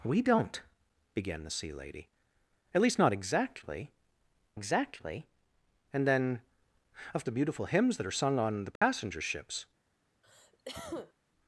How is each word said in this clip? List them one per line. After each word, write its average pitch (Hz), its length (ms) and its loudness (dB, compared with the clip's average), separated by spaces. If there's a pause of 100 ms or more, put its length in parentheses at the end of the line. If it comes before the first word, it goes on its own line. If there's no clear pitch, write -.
"We 92 200 2
don't" 226 360 2 (540)
began 87 300 -4
the 78 80 -10
Sea 78 220 -6
Lady. 71 360 -12 (640)
"At 180 80 6
least 240 160 4
not 143 160 6
exactly 98 800 -2 (640)
exactly" 120 720 -4 (680)
And 139 120 0
then 131 360 2 (720)
"Of 165 120 -2
the 123 80 -4
beautiful 123 340 -2
hymns 233 320 2
that 95 80 -4
are - 120 -4
sung 139 200 4
on 107 260 0
the 95 60 -6
passenger 117 500 0
ships." - 460 -8 (1800)